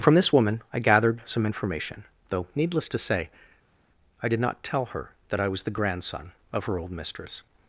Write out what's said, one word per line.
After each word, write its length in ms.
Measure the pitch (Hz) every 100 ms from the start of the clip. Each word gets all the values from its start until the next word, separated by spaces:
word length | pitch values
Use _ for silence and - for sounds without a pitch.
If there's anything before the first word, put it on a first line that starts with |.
From 140 | -
this 180 | 160 170
woman 300 | 143 107 113 -
I 80 | 131
gathered 400 | 117 107 113 117 -
some 200 | 120 107
information, 600 | - 101 82 - - - _ -
though, 160 | 92 90
needless 320 | 139 170 165 -
to 100 | 110
say, 320 | - 98 80 - - _ _ _ _ _ _ _
I 60 | 120
did 140 | 113
not 200 | 123 -
tell 260 | - 143 123
her 240 | 78 62 _ _
that 100 | 101
I 100 | 98
was 160 | 95
the 120 | - 104
grandson 540 | 104 90 - - 95 _ _
of 140 | 107
her 140 | 113 90
old 120 | 85
mistress. 520 | 85 80 - 85 - _ _